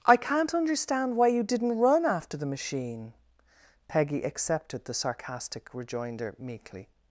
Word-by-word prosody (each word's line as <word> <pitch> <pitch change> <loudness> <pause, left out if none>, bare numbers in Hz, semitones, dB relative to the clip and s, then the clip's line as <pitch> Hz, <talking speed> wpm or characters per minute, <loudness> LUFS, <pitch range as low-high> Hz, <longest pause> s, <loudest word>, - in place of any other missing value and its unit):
"I 240 0 +10
can't 310 +6 0
understand 280 -6 +1
why 240 0 +6
you 240 0 +3
didn't 240 +1 0
run 280 +8 +6
after 170 - -1
the 150 - -6
machine." 125 -5 -6 0.7
Peggy 150 -2 0
accepted 160 -6 -2
the 125 - -8
sarcastic 125 -2 -5
rejoinder 120 -3 -7
meekly. 115 -6 -13
155 Hz, 135 wpm, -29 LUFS, -, 0.7 s, I